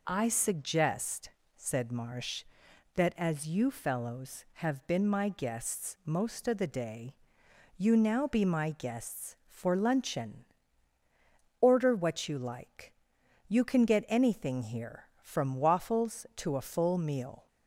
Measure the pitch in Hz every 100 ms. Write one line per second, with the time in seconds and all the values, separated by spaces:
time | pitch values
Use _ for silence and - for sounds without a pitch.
0 | - 185 233 220 - 170 - 160 151 -
1 | - - - _ _ _ - 139 117 120
2 | 117 123 - - - _ - - _ -
3 | 175 - 170 151 156 180 262 - 151 123
4 | 120 123 131 - - - 165 135 - 175
5 | 208 202 202 180 123 117 - - - -
6 | - 160 226 - - 220 175 127 113 113
7 | 120 - _ _ _ - - - 202 226
8 | 220 233 285 226 190 160 156 151 123 120
9 | - - - - _ - 185 185 220 262
10 | - - 113 - - _ _ _ _ _
11 | _ _ _ _ _ _ 254 254 254 226
12 | 170 - - 147 123 120 - - - _
13 | _ _ _ _ _ 226 247 254 233 214
14 | - 226 254 190 143 127 110 117 113 -
15 | - _ - - 135 131 151 175 - 226
16 | 226 - - - 170 135 - - 170 180
17 | 156 139 127 - _ _